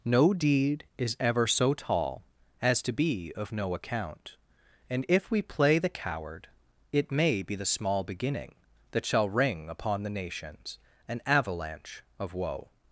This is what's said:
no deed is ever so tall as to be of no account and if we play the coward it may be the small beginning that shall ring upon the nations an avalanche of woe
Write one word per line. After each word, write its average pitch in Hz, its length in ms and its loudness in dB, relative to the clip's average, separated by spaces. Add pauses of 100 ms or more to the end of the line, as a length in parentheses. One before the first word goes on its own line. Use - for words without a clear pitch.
no 127 300 6
deed 147 520 2 (120)
is 117 220 -2
ever 117 260 4
so 127 280 4
tall 82 500 -2 (380)
as 123 220 2
to 120 100 -2
be 107 440 -2
of 104 160 -6
no 98 220 -2
account - 640 -8 (540)
and 131 180 -2
if 190 220 2
we 214 120 2
play 151 360 4
the 180 120 0
coward 80 580 -8 (440)
it 147 200 0
may 139 300 2
be 98 140 -4
the 95 100 -6
small 98 380 0
beginning 98 500 -6 (380)
that 113 140 0
shall 110 220 2
ring 98 400 0
upon 101 340 -4
the 104 80 -4
nations 87 680 -8 (300)
an 120 180 -6
avalanche 87 760 -2 (160)
of 95 160 -6
woe 85 360 -4 (220)